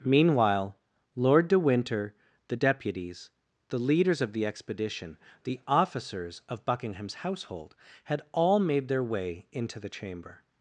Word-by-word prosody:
Meanwhile, 115 - +4 0.4
Lord 135 +7 +6
de 190 +2 +6
Winter, 120 - +1 0.3
the 120 - -3
deputies, 105 -9 -1 0.4
the 130 - -2
leaders 155 +6 +3
of 120 -5 -1
the 110 -1 -1
expedition, 105 -5 -6 0.3
the 130 -1 -4
officers 110 - 0
of 120 -4 -9
Buckingham's 110 -5 -4
household, 135 - -8 0.3
had 150 0 -2
all 180 +5 +5
made 140 -8 +1
their 130 -1 +1
way 95 -5 -5
into 115 -3 -6
the 100 -1 -10
chamber. 90 -5 -12
120 Hz, 135 wpm, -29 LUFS, 100-140 Hz, 0.4 s, Lord